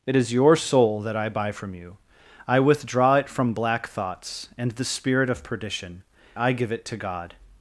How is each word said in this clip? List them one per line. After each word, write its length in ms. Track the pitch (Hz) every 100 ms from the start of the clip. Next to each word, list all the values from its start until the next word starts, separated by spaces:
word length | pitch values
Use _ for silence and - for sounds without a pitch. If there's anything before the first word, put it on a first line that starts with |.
It 100 | -
is 180 | 131 113
your 220 | 120 143
soul 460 | 160 - 135 113 107
that 140 | 107
I 140 | 107 107
buy 220 | 107 104
from 240 | 101 104
you; 220 | 90 87 92 _ _ - - -
I 120 | 127
withdraw 560 | 135 147 120 123 127
it 140 | 139 139
from 240 | - 123
black 340 | 107 113 117 -
thoughts 580 | - 95 87 - - - -
and 140 | 123
the 140 | 113
spirit 440 | 123 - 135 127 131
of 140 | 120
perdition, 600 | - 113 107 - 90 87 _ _ _
I 180 | 110 123
give 200 | 123 117
it 120 | 113 -
to 100 | 107
God." 380 | 95 90 87 - - -